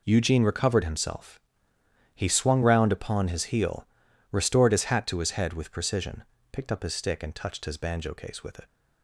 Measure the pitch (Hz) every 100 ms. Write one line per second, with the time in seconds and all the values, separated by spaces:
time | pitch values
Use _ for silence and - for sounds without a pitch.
0 | - 113 117 131 107 - 131 117 82 78
1 | - - - - _ _ _ _ _ _
2 | _ _ 92 - 127 131 120 113 110 98
3 | - 104 92 85 - 117 85 82 - _
4 | _ _ _ 98 - 127 123 104 - 120
5 | - 90 82 - 85 82 76 - - 101
6 | - 113 - _ _ - - 110 85 -
7 | 98 80 78 - 98 - - 78 85 85
8 | 80 - - - - - - _ _ _